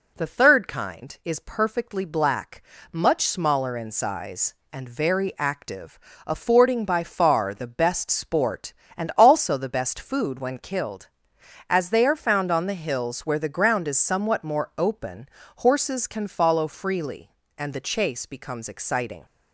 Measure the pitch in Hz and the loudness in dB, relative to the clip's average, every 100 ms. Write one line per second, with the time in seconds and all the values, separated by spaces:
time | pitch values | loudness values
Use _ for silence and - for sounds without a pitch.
0 | _ - 160 - 269 269 190 143 98 85 | _ -8 -8 6 8 8 2 -6 -6 -8
1 | 139 - 170 156 - - 214 - - 196 | -16 -10 -6 -6 -6 -2 0 -2 -4 -6
2 | 180 156 147 117 87 - _ - - 165 | -4 0 0 0 -6 -20 _ -20 -10 2
3 | 196 330 - - 160 139 131 120 113 - | 2 2 -2 0 2 2 0 -4 -6 -4
4 | 107 95 98 90 - _ _ 139 127 120 | -4 -4 -8 -6 -6 _ _ -12 -10 -2
5 | 156 185 196 - 143 143 - 95 82 - | 0 2 0 -2 -4 -4 -8 -10 -10 -18
6 | - - - 156 - 240 254 247 196 175 | -20 -18 -6 -4 4 6 6 4 0 -2
7 | 170 - 170 127 98 104 120 - 165 180 | -2 2 4 4 2 -4 -10 0 2 2
8 | - - - 160 123 92 - _ _ - | -4 -6 0 0 0 -2 -12 _ _ -8
9 | 165 - 233 311 - 139 131 127 127 - | -2 8 8 8 2 -2 0 -2 -2 -6
10 | - 277 180 131 127 127 - 190 120 95 | -6 -2 -2 -4 -6 -8 -6 -4 -4 -8
11 | - _ _ _ - - - 180 175 220 | -16 _ _ _ -20 -20 -4 -4 0 2
12 | 254 302 240 202 185 165 185 190 156 135 | 2 0 0 0 0 -2 -2 -6 -4 -4
13 | 120 120 156 151 151 151 214 214 151 135 | -4 -6 -4 -2 -2 0 2 2 -2 -4
14 | - 190 208 220 156 151 - - 185 220 | -2 -2 0 -2 -2 -4 -4 -2 -2 -2
15 | 104 90 131 - - - 247 277 - 254 | -10 -12 -18 -20 -20 0 2 2 -2 -6
16 | - 220 208 - 165 165 156 - 190 190 | -6 -6 -6 2 2 2 0 -4 -4 -2
17 | 147 - - _ _ - 147 131 - - | -4 -8 -14 _ _ -10 -6 -6 -4 -2
18 | 190 120 - 131 - 123 113 98 - 127 | -2 -2 -12 -12 -10 -10 -10 -12 -4 -4
19 | 123 87 - _ _ | -4 -10 -16 _ _